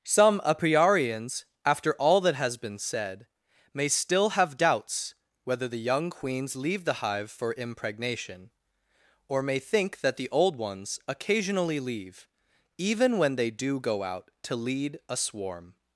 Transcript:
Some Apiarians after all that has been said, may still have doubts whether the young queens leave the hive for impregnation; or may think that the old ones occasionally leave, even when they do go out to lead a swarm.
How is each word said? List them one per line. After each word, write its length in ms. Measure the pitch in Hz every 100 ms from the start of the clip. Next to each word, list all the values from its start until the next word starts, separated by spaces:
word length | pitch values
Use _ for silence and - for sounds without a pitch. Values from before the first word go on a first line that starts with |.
Some 380 | - - 214 202
Apiarians 1000 | - 160 165 151 175 196 123 110 117 - - _
after 280 | 143 147 156
all 260 | - 143 190
that 140 | 180
has 220 | 139 127 117
been 220 | 110 101
said, 480 | - 117 101 98 117 _ _ _ _
may 140 | 139 143
still 420 | - - 180 208
have 260 | 208 175 131
doubts 560 | 165 117 - - - - _ _
whether 240 | - 127 127
the 100 | 117
young 320 | 113 135 175
queens 460 | - 135 131 135
leave 300 | 131 143 196
the 80 | 160
hive 380 | 131 110 101 107
for 220 | - 117
impregnation; 960 | 117 120 117 113 104 123 120 - 92 92 _ _ _ _ _ _ _ _
or 140 | 135
may 180 | 139 135
think 420 | - 214 190 -
that 160 | 135 127
the 120 | 127
old 260 | 135 190
ones 440 | 135 107 95 98 - -
occasionally 720 | 139 - 214 190 196 170 151
leave, 480 | 127 117 92 - - _ _ _ _ -
even 400 | 190 220 254 220
when 180 | 147
they 160 | 131 117
do 280 | 110 135 135
go 240 | 127 104
out 280 | 95 92 _ _
to 120 | -
lead 440 | 123 120 135 143 147 -
a 80 |
swarm. 600 | 127 - 107 95 87 87 _ _